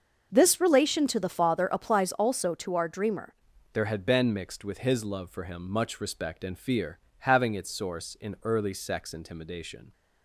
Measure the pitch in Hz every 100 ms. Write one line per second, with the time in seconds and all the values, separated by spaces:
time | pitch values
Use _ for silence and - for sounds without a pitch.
0 | _ _ _ 208 359 - 359 269 294 339
1 | 277 220 180 - 170 165 185 - - 214
2 | 185 - 220 254 180 165 - 175 170 190
3 | 220 185 - _ _ _ _ 113 107 107
4 | 92 127 123 101 90 - 101 95 131 127
5 | 107 98 90 - 90 85 90 107 113 -
6 | 104 - 82 78 92 90 - 120 80 -
7 | _ _ - 131 120 104 - - 98 85
8 | - - 107 95 110 113 104 92 - 87
9 | - 80 82 82 80 87 82 - - _
10 | _ _